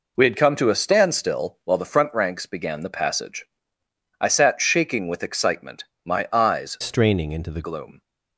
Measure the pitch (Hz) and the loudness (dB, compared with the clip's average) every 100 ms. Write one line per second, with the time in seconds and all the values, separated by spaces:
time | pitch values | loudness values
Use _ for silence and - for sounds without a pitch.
0 | _ - 131 107 147 147 120 101 - 208 | _ 2 2 4 2 4 2 2 2 4
1 | 190 - 92 65 90 _ - 90 90 147 | 4 0 -2 -4 -6 _ -2 -2 2 0
2 | 147 113 95 90 - 90 82 76 87 - | 0 0 -2 -4 -10 -8 -6 -6 -8 -4
3 | 78 - - - - _ _ _ _ _ | -2 -2 -8 -12 -16 _ _ _ _ _
4 | _ _ 110 - 139 - - 175 160 120 | _ _ -2 4 4 4 0 2 0 -4
5 | 87 87 92 - 101 82 67 60 - _ | -4 -6 -6 -2 -2 -2 -8 -18 -20 _
6 | 82 92 98 117 110 78 69 - - - | -6 -6 -2 2 2 0 -6 -12 -4 2
7 | 110 95 76 78 82 78 80 80 65 - | 4 2 -2 -6 -6 -8 -8 -10 -12 -20
8 | _ _ _ | _ _ _